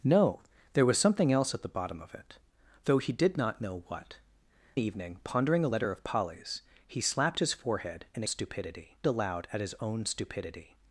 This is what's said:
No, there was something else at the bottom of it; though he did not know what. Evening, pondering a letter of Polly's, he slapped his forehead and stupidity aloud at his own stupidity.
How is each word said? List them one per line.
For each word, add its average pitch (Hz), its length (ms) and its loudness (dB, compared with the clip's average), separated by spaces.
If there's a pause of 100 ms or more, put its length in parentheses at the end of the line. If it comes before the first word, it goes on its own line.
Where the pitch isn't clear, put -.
No, 156 380 6 (320)
there 139 120 6
was 120 120 4
something 202 340 4
else 131 220 2
at - 80 -8
the 95 80 -8
bottom 90 320 -6
of - 120 -16
it; - 240 -18 (480)
though 139 120 6
he 131 160 0
did 180 240 2
not 113 240 -2
know 92 260 -6
what. - 300 -10 (600)
Evening, 92 460 -4
pondering 151 420 0
a 135 40 0
letter 110 240 0
of - 120 -8
Polly's, - 580 -4 (260)
he - 140 -6
slapped 147 380 0
his 160 140 0
forehead 92 520 -6 (100)
and 113 100 -4
stupidity 87 800 -8
aloud 101 460 -2
at 104 80 -4
his 98 200 -6
own 110 240 -4
stupidity. 85 720 -8 (140)